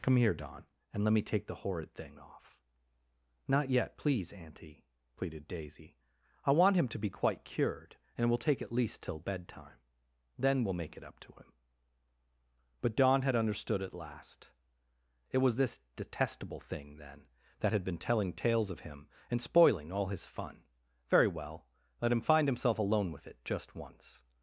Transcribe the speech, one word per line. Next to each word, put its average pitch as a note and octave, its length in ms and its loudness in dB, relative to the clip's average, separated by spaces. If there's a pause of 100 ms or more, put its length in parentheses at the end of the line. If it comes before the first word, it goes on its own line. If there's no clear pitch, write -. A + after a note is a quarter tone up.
Come C3 140 4
here, A#2+ 180 4
Don, D2 320 -8 (260)
and G2+ 120 -2
let G#2+ 100 4
me A2 80 4
take G#2 260 -2
the - 140 -10
horrid F2 320 -4
thing D2 240 -12
off.' - 420 -20 (880)
'Not C#3 220 2
yet, B2 280 0
please, B2 360 0
auntie!' D#2+ 520 -14 (300)
pleaded D#2 320 -6
Daisy, D#2+ 500 -10 (460)
'I C#3 80 2
want F3+ 240 4
him D#3 120 4
to A#2 120 -6
be G2+ 120 0
quite G#2 320 0
cured, - 540 -2 (200)
and A#2+ 80 2
it - 40 4
will A#2+ 80 4
take C3+ 240 0
at A2 100 -8
least A#2+ 320 -2
till D#2+ 160 -4
bedtime. F2 600 -8 (580)
Then C3+ 260 2
we'll F#2+ 100 0
make E2+ 220 -4
it - 80 -12
up - 180 -16
to - 120 -18
him.' - 200 -20 (1300)
But A2+ 140 0
Don C3+ 280 6
had C3 120 0
understood A2 460 0
at F#2+ 120 -6
last. D#2+ 580 -14 (800)
It C3 80 2
was B2+ 180 4
this B2+ 240 -2 (160)
detestable - 640 -4
thing, D2 340 -10
then, D2 320 -18 (320)
that G2+ 140 2
had G2+ 100 0
been F2+ 140 -2
telling G#2 340 0
tales A2+ 400 0
of - 100 -8
him D2 280 -12 (200)
and A#2+ 120 0
spoiling A#2 500 4
all G2 160 0
his F#2+ 180 -4
fun! - 380 -10 (460)
Very D3+ 180 6
well, D#2+ 400 -6 (320)
let A#2+ 140 2
him A#2 80 2
find D#3 260 4
himself A#2 320 0
alone G2+ 320 2
with - 160 -12
it - 160 -18
just - 320 -6
once! - 480 -14 (200)